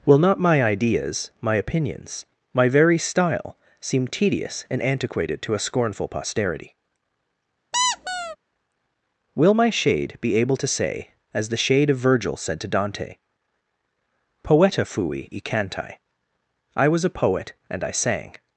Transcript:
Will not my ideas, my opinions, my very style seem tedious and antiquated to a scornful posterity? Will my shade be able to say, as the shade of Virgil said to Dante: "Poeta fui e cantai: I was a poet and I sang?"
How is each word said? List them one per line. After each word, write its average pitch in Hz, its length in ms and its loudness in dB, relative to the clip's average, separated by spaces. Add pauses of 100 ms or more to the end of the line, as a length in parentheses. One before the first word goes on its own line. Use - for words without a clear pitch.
Will 143 120 8
not 185 220 4
my 165 240 4
ideas, 101 680 0 (100)
my 110 140 0
opinions, 113 680 -4 (280)
my 127 140 4
very 156 300 6
style - 580 -2 (240)
seem 131 280 -2
tedious - 640 -2
and 127 120 -2
antiquated 113 640 -2
to 110 100 -2
a 104 60 -2
scornful 110 480 -2
posterity? - 680 -4 (2500)
Will 180 200 4
my 226 160 2
shade 78 500 -2
be 110 140 -2
able 127 220 2
to 135 100 -4
say, - 440 -4 (220)
as 110 160 -4
the 113 80 -2
shade 139 320 4
of 139 80 2
Virgil 120 400 2
said - 240 -6
to 101 60 -6
Dante: 101 500 -4 (1300)
"Poeta 165 420 4
fui 71 460 -4
e 101 100 -10
cantai: 98 540 -6 (800)
I 143 120 2
was 160 160 0
a 139 40 0
poet - 460 -2 (160)
and 90 120 -6
I - 80 -6
sang?" 82 440 -4 (220)